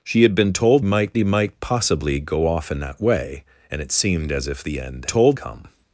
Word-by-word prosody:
She 115 - +2
had 115 -4 +6
been 100 0 +2
told 115 +8 +4
might 105 +2 0
he 110 - +2
might 105 +1 0
possibly 75 - -1
go 80 +2 -2
off 80 -2 -3
in 75 - -4
that 70 0 -10
way, - - -1 0.3
and 75 - -6
it 70 -3 -10
seemed 80 -3 +2
as 70 -1 -3
if 70 -1 -7
the 75 -2 -6
end 65 -1 -12
told 125 +5 +4
come. - - -14
80 Hz, 225 wpm, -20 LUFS, 70-105 Hz, 0.3 s, had